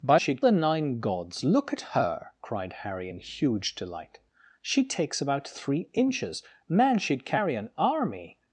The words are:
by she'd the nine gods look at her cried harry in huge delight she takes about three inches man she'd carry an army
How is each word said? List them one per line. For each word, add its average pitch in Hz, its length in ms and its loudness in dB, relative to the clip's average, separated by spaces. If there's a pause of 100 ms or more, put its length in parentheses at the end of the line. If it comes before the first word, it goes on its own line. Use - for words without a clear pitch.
by 143 160 6
she'd 147 260 2
the 254 100 6
nine 156 480 2
gods 90 460 -4
look 240 260 4
at - 240 -10
her - 360 0 (100)
cried 95 320 -6 (100)
harry 92 260 -6
in 92 120 -10
huge - 560 -2
delight 87 420 -10 (420)
she - 240 2
takes 165 380 -2
about 139 260 0
three - 460 -2
inches 254 480 0 (260)
man 240 300 4
she'd 143 260 0
carry 190 300 0
an 107 240 -4
army 170 640 -2 (120)